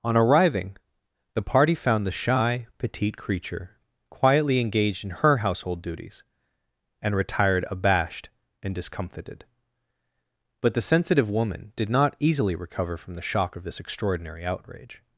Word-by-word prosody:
On 115 Hz, 0 st, +2 dB
arriving, 115 Hz, -, +4 dB, 0.6 s
the -, -, 0 dB
party 150 Hz, +6 st, +4 dB
found 110 Hz, -8 st, +1 dB
the -, -, -1 dB
shy, 120 Hz, +2 st, 0 dB
petite 110 Hz, -4 st, -3 dB
creature 95 Hz, -1 st, -6 dB, 0.3 s
quietly 135 Hz, 0 st, +4 dB
engaged 105 Hz, -4 st, 0 dB
in 100 Hz, -, -7 dB
her 145 Hz, +11 st, +4 dB
household 90 Hz, -5 st, -3 dB
duties, 85 Hz, -2 st, -10 dB, 0.8 s
and 105 Hz, -1 st, -1 dB
retired 95 Hz, -1 st, +2 dB
abashed 95 Hz, -1 st, 0 dB, 0.3 s
and 95 Hz, -1 st, -6 dB
discomfited. 90 Hz, 0 st, -8 dB, 1.2 s
But 120 Hz, -2 st, +2 dB
the 120 Hz, -, +1 dB
sensitive 160 Hz, -6 st, +3 dB
woman 105 Hz, 0 st, -3 dB
did 110 Hz, -2 st, -2 dB
not 140 Hz, +4 st, +3 dB
easily 145 Hz, -, +2 dB
recover 85 Hz, 0 st, -5 dB
from 90 Hz, +1 st, -14 dB
the 85 Hz, -, -10 dB
shock 90 Hz, 0 st, -1 dB
of 85 Hz, -, -11 dB
this 85 Hz, -, -7 dB
extraordinary 85 Hz, -4 st, -5 dB
outrage. 90 Hz, 0 st, -8 dB
105 Hz, 140 wpm, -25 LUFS, 90-125 Hz, 1.2 s, arriving